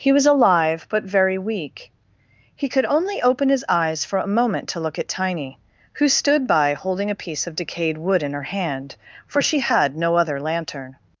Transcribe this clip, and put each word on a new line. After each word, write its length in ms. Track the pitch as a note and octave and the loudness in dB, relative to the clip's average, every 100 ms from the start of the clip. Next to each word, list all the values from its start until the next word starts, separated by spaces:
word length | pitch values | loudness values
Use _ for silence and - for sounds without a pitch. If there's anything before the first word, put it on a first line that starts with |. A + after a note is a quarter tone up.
He 80 | C#4 | 4
was 140 | C#4 | 4
alive 600 | C#4 C#4+ A3 F3 D#3+ E3 - | 6 6 6 6 2 -2 -2
but 140 | G#3+ | -4
very 340 | F#3 F#3+ F#3+ F#3+ | 2 2 2 0
weak; 540 | F#3+ G#3+ C#3+ - - _ _ _ _ _ _ | -4 -4 -6 -12 -20 _ _ _ _ _ _
he 120 | _ C4+ | _ -2
could 180 | C4+ A#3 | 0 2
only 340 | D4+ F#4+ G4+ | 0 0 0
open 280 | B3 B3+ C4+ | 0 2 2
his 140 | C4+ - | 2 2
eyes 340 | F3 D#3+ D#3+ | 0 0 -2
for 140 | - G3 | -4 -2
a 80 | |
moment 420 | G3 G#3+ A#3+ G3 - | 0 0 0 -2 -4
to 100 | E3+ | -6
look 180 | D#3+ D#3+ | -4 -4
at 100 | - | -6
Tiny, 520 | - F#3 F3 C3+ - _ _ _ | -4 -4 -4 -8 -12 _ _ _
who 160 | - C#4+ | -2 0
stood 380 | - - D4 B3 | 2 2 2 2
by 260 | E3 C#3+ | 2 2
holding 380 | C#3+ F#3+ F#3 G#3 | 0 -4 -2 -4
a 20 | |
piece 320 | G3+ - D3+ | -4 -6 -6
of 100 | - | -6
decayed 440 | D#3 D#3+ - D#3+ D#3 | -6 -8 -2 -2 -2
wood 240 | E3+ F#3+ | 0 0
in 100 | C#3+ | 0
her 80 | C#3+ C3+ | -6 -6
hand, 460 | G3 E3+ C3+ C#3 - - - _ | -4 -4 -4 -8 -16 -20 -20 _
for 160 | C#4+ | -2
she 160 | - D4+ | 0 -2
had 360 | - A3+ C#3+ | 0 2 2
no 200 | D3+ E3+ | 0 2
other 240 | F3 D#3 C#3 | 2 2 -2
lantern. 540 | D3+ E3 D#3+ C#3+ C3 C3+ _ _ | -2 -4 -6 -10 -12 -16 _ _